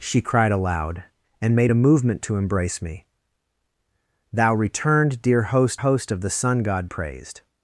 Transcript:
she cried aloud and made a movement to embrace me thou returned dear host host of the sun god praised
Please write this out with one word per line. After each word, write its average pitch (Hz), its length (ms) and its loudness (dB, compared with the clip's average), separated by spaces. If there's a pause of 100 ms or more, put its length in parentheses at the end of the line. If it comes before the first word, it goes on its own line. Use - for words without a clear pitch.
she - 160 0
cried 113 320 0
aloud 87 520 -2 (360)
and 117 160 2
made 120 160 4
a 117 40 4
movement 123 480 4
to 104 160 -4
embrace 95 440 -2
me 82 240 -10 (1300)
thou 113 220 2
returned 143 680 0
dear 120 220 2
host 127 380 0
host 135 360 -2
of 92 100 -4
the 98 80 -4
sun 123 340 -2
god 95 240 -2
praised 73 560 -10 (240)